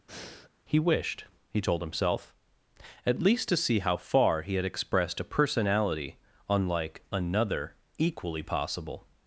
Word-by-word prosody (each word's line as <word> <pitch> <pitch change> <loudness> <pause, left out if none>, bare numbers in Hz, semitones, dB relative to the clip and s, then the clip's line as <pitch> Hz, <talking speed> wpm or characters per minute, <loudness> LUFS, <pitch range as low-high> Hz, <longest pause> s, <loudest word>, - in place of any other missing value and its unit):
He 155 - +4
wished, 160 0 +1 0.3
he 105 - -1
told 85 -3 +1
himself, 80 -2 -2 0.7
at 125 +4 +2
least 220 +7 +4
to 175 - +3
see 115 -8 +3
how 90 -2 +1
far 80 -1 +3
he 95 +3 -3
had 95 0 0
expressed 95 - 0
a - - -5
personality 105 - +1 0.3
unlike 90 -5 0
another 95 +4 -1 0.2
equally 90 - -1
possible. - - -4
100 Hz, 130 wpm, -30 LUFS, 85-125 Hz, 0.7 s, He